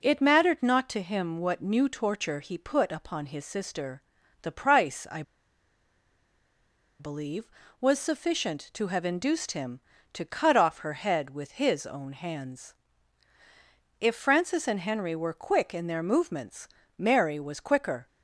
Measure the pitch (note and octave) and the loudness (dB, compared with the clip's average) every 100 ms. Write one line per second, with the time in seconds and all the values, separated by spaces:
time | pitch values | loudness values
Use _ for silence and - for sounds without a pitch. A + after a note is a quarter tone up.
0 | B3 D4 C#4 D4+ F4 D#4+ B3 B3+ B3+ G#3+ | 2 4 6 6 6 2 2 2 0 -8
1 | F3 G#3 E3+ E3 F3+ F3 F#3+ A3+ C4+ - | -2 -2 -2 -2 -2 -2 0 2 2 0
2 | G#3 G#3 - D3 - F3 - C#4+ G3 D#3+ | -4 -2 -4 -6 -8 -12 0 2 2 -2
3 | - D#3+ C#3+ D3 - G3+ F#3+ - C#3 B2+ | -8 -8 -6 -10 -8 -8 -6 -6 -8 -10
4 | _ _ _ _ E3 - C4+ C#4 D#3 - | _ _ _ _ -10 -2 4 6 4 -6
5 | - D#3 D3+ _ _ _ _ _ _ _ | -12 -12 -12 _ _ _ _ _ _ _
6 | _ _ _ _ _ _ _ _ _ _ | _ _ _ _ _ _ _ _ _ _
7 | C#3+ D3 D3 F3 - - - _ C4 C#4 | -10 -8 -6 -6 -10 -20 -20 _ 2 2
8 | - D4+ E4+ E4 G#3 D3+ - - G3+ F#3 | 0 -2 -2 -2 -2 -4 -10 -6 -2 0
9 | F3 F3+ C4+ D#4+ - E3 B2+ B2 _ _ | -2 -2 0 -2 -2 -6 -6 -8 _ _
10 | _ - E3 - D#4 B3 E3 - D#3 C#3+ | _ -10 -10 2 6 6 4 2 -8 -4
11 | G#3 E3+ C#3 C#3 C#3+ - C4+ D3+ - C#3+ | 0 0 -2 -8 -10 0 0 0 -4 -10
12 | C3+ C#3 F3 D#3 C3 B2+ - _ _ _ | -10 -10 -8 -8 -8 -12 -18 _ _ _
13 | _ _ _ _ - - _ _ _ _ | _ _ _ _ -20 -20 _ _ _ _
14 | A3+ A3+ - C#4+ F4 E4+ - G3+ F3+ A3 | -2 0 4 4 4 -2 0 -2 -2 -2
15 | F3+ D#3+ E3 - - F4+ - E3+ E3+ E3 | -2 -2 -4 -6 0 0 0 -6 -4 -4
16 | E3+ C4+ F4 D#3 G#2+ - - _ _ - | 2 2 2 -6 -8 -16 -20 _ _ -4
17 | G3 C4 E3 D3 C#3+ D3 - F#3+ - B2+ | 2 4 2 -2 -8 -10 0 0 0 -8
18 | - _ | -8 _